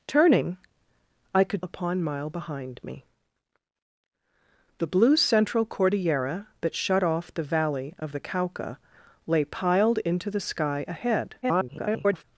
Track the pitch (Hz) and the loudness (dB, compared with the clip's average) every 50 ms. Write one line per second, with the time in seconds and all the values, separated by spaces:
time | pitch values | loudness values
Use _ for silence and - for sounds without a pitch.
0 | _ - - 294 330 359 247 151 139 160 185 - _ _ _ _ _ _ _ _ | _ 2 4 6 6 8 6 4 2 -2 -6 -10 _ _ _ _ _ _ _ _
1 | _ _ _ _ _ _ - 190 190 190 - 180 - 175 - - 180 175 180 185 | _ _ _ _ _ _ 2 2 2 2 0 -6 -6 -10 -8 -6 -4 -2 -2 0
2 | 170 151 147 143 147 151 156 175 156 165 151 139 131 131 123 - - - 131 139 | -2 -2 -2 -4 -6 -6 -8 -8 -8 -6 -8 -6 -6 -10 -10 -12 -12 -12 -12 -12
3 | _ _ _ _ _ _ _ _ _ _ _ _ _ _ _ _ _ _ _ _ | _ _ _ _ _ _ _ _ _ _ _ _ _ _ _ _ _ _ _ _
4 | _ _ _ _ _ _ _ _ _ _ _ _ _ _ _ _ 165 147 - 185 | _ _ _ _ _ _ _ _ _ _ _ _ _ _ _ _ -4 0 4 4
5 | 220 262 294 311 - - 233 214 214 - - 226 226 - - - 190 185 196 202 | 6 6 6 4 4 4 4 4 4 4 2 -2 -2 -2 0 0 2 2 2 2
6 | 180 170 151 135 127 131 156 196 214 _ _ _ - 160 - - - - 190 196 | 0 0 0 0 0 -2 -4 -6 -8 _ _ _ -4 -4 -2 -2 -2 0 2 2
7 | 185 170 160 165 165 - _ - 156 139 165 160 160 156 143 135 131 147 - - | 2 2 0 0 -4 -6 _ -6 -4 0 0 0 0 0 -2 -2 -6 -8 -8 -8
8 | 160 147 143 143 - - - 185 180 180 - - - - 123 - _ _ _ - | -10 -6 -6 -8 -8 -4 -2 -2 -2 -2 -4 -8 -8 -8 -8 -12 _ _ _ -20
9 | - - _ _ _ - 160 160 143 - - - 190 180 180 190 214 226 233 220 | -20 -20 _ _ _ 0 0 0 0 0 -4 -2 0 2 4 4 4 2 2 0
10 | - 170 175 180 - 208 190 202 - - - - 156 147 143 143 147 - 165 - | 0 0 -2 -2 -2 -4 -4 -4 -6 -6 -4 -2 -2 -2 -2 -4 -4 -6 -8 -4
11 | - 240 226 151 110 - - - - 254 165 185 190 - 147 143 - - 220 226 | -2 0 0 0 -2 -4 -10 -6 -2 0 0 0 0 -2 -6 -6 -4 -4 -4 0
12 | 139 202 196 - - _ _ | 0 0 0 0 -8 _ _